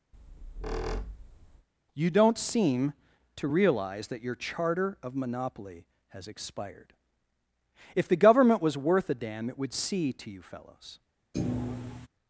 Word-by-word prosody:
"You 165 +5 0
don't 220 +4 +6
seem 145 - +1 0.4
to 155 - -4
realize 110 - +1
that 130 -4 -9
your 125 0 -6
charter 170 +8 -2
of 125 +1 -10
monopoly 120 -8 -7 0.2
has - - -16
expired. - - -12 1.0
If 180 - 0
the 180 - +4
government 225 +3 +8
was 155 -3 0
worth 175 +6 +1
a 150 - 0
damn 115 -1 -8
it 130 - -12
would 135 -3 -5
see 170 -11 -2
to 110 - -15
you 95 -3 -16
fellows. - - -18
140 Hz, 120 wpm, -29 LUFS, 120-185 Hz, 1.0 s, government